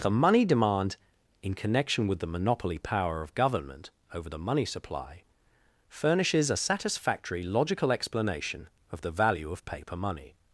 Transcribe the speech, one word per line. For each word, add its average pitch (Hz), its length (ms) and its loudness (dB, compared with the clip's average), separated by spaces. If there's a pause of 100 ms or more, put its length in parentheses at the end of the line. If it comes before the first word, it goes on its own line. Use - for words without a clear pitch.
The 104 80 2
money 175 360 6
demand 104 520 4 (460)
in 95 100 -2
connection 113 540 0
with 95 140 0
the 82 120 -4
monopoly 87 460 0
power 87 420 -2
of 78 140 -10
government 80 560 -2 (240)
over 82 160 -6
the 78 80 -8
money 117 260 0
supply, 71 560 -8 (680)
furnishes 160 600 2
a 110 80 2
satisfactory - 880 -2
logical 131 480 2
explanation 101 800 -2 (240)
of - 80 -10
the 87 100 -4
value 82 400 2
of - 140 -8
paper - 320 -8
money. 92 380 -6 (180)